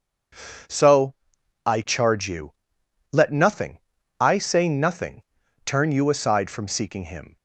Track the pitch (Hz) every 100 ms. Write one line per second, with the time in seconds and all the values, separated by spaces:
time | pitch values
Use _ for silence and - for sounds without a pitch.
0 | _ _ _ - - - - - 147 139
1 | 135 _ _ _ _ _ - 110 107 -
2 | 117 110 95 85 73 _ _ _ _ _
3 | _ 143 151 147 185 - 76 - _ _
4 | _ _ 127 196 - 175 175 139 160 175
5 | 80 - _ _ _ _ - 135 156 139
6 | 143 143 123 104 98 - 101 - 101 98
7 | 85 82 - _